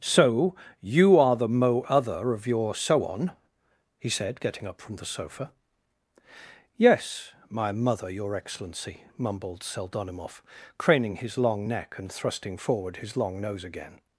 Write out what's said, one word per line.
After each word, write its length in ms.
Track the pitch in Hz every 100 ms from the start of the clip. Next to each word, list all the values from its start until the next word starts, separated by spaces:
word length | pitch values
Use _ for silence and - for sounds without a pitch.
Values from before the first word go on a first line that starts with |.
"So 520 | - - 135 117 185 - - _
you 380 | 92 143 196 180
are 160 | 131
the 120 | 120 113
mo 380 | 123 123 120 -
other 460 | 139 120 82 120
of 140 | 110 117
your 260 | 117 110
so 320 | - - 151
on?" 260 | 87 95 175 - _ _ _ _ _ _
he 100 | 120
said, 300 | - 98 -
getting 280 | 110 - 101
up 140 | -
from 140 | -
the 100 | 98
sofa. 460 | - - 80 - 131 _ _ _ _ _ _ _ _ - - - _
"Yes, 580 | - 240 196 - - - - _
my 220 | 110 104
mother, 380 | 104 123 113 92
your 260 | 95 101
Excellency," 680 | 101 - - 95 82 - 87 - -
mumbled 440 | 117 98 95 90
Pseldonimov, 800 | - - 92 107 92 90 87 - _ - - -
craning 380 | - 147 113 92
his 200 | 120 -
long 320 | 123 104 104
neck 300 | 113 - -
and 120 | 95
thrusting 460 | - 120 - 104 90
forward 400 | - 113 92 90
his 200 | 104 123
long 240 | 101 95
nose 220 | 104 101
again. 380 | 90 78 76 80 _